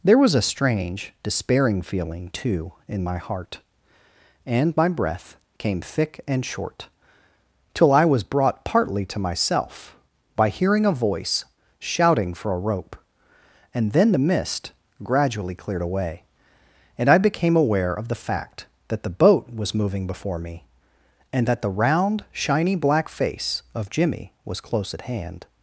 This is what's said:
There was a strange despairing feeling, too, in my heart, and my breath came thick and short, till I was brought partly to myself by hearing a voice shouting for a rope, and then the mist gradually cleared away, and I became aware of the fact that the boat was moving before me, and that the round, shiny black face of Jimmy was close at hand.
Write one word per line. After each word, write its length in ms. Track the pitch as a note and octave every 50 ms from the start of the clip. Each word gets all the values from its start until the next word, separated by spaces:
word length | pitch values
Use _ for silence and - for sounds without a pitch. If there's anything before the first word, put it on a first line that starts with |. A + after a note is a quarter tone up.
| -
There 140 | F3+ G#3+
was 160 | C4+ C#4+ A#3 D3+
a 80 | A#2+
strange 720 | - - - - C#3+ C3 A#2 G2 F2+ F2 F#2 G2 - - _ _
despairing 640 | - G#2+ - - - - B2+ C3+ C#3 A#2+ G#2 F#2 E2
feeling, 480 | - - F#2 E2+ E2 E2 F2 F2+ F2
too, 400 | - - - B2+ G2 E2 D#2+ F2+ - _ _
in 160 | - G#2 G2+ F2+
my 160 | F2 F2+ F2
heart, 400 | - - G#2+ F#2 F2+ _ - - _ _ _ _ _ _ _ _ _ _ _ _ _ _ _ _ _
and 260 | C3+ A#2+ A#2+ C#3+ E3+ D3+
my 100 | E3 D#3+
breath 500 | F3+ F3 D3 G2 D#2+ D#2 F#2 - - - _ _ _ _ _
came 220 | - A2 G2 F2
thick 400 | E2+ - - - D#3 D#3 - - -
and 200 | - C3+ C3 B2+
short, 420 | - - - F2+ - _ - - - _ _ _ _ _ _ _ _ _ _ _ _ _ _ _ _ _
till 160 | - E3+ C#3+
I 140 | C3+ C#3+ E3+
was 180 | E3 C#3+ A#2+
brought 420 | G2 _ - C#3 C3+ C3 - - _
partly 400 | - - A3+ A3+ - G2 G2+ G2
to 120 | - - G#2+
myself 800 | F#2+ F2 E2+ - - - F3+ - - - - - - - - _ _ _ _ _ _ _ _
by 140 | - A2 A2
hearing 340 | - - F#3 F#3+ G#3 G#3+ G#3+
a 80 | G#3
voice 500 | E3 B2 A#2+ G#2 F#2 F2 - - - - - _ _ _ _ _ _ _
shouting 520 | - - - - E3+ E3+ D#3+ B2 G2 F2+
for 200 | F2 - - G#2+
a 60 | F#2 F2+
rope, 360 | F#2+ G#2+ - F2+ F2 _ - - _ _ _ _ _ _ _ _ _ _ _ _ _ _ _
and 160 | B2 A2+ G#2
then 220 | G#2+ D3+ G#3 A#3
the 60 | G3 C3+
mist 520 | C3+ E3 F#3 B2 E2 - - - - - _ _ _ _ _ _
gradually 520 | G2+ A2 B2+ C#3 C#3+ C3 G#2+ G#2+ F#2 F2+ F#2
cleared 280 | - - - G2 F2
away, 400 | F2 E2+ F#2 G2 F#2 E2 D#2 - _ _ _ _ _ _ _ _ _ _ _ _ _ _ _
and 120 | - B2 C3+
I 80 | D3+ F#3
became 380 | F#3+ G#3+ - - - E3+ E3+
aware 360 | E3 D3+ A#2 G#2 F#2+ F2+ F2+
of 140 | F2 F#2 A#2
the 140 | A#2 A#2 -
fact 460 | - - G#2 E2+ - - _ - - _ _ _ _
that 160 | _ A2+ G#2
the 160 | - F#2 F2 _
boat 340 | D#3 G#3 G3 B2+ - -
was 220 | A#2+ A2+ G#2 - -
moving 320 | G#2+ G#2 G2 G2 G2 F#2+
before 320 | F2+ F2+ - - G2+ F2+ E2
me, 240 | E2+ E2+ E2+ E2+ - _ _ _ _ _ _ _ _ _ _ _ _ _
and 120 | - C3 A#2+
that 140 | B2 A#2+ -
the 160 | - G#2 F#2+
round, 460 | G2 A2+ C3 D3+ F3 F#3+ G3+ G#3+ G#3 - _
shiny 460 | _ - - - C#3+ D#3 E3 F#3 G3
black 320 | E3+ D3 C#3 D3 D#3+ D#3 -
face 540 | - - C#3 E2+ - - - - - - _ _ _
of 160 | A2+ G#2+ G2
Jimmy 400 | - D3+ E3+ D#3+ G#2+ - - - _ _ _
was 160 | - F#2 -
close 340 | - - - G#2+ G2 - -
at 160 | G2 - -
hand. 360 | B2 G#2 E2 E2 F2 F2 - _ _ _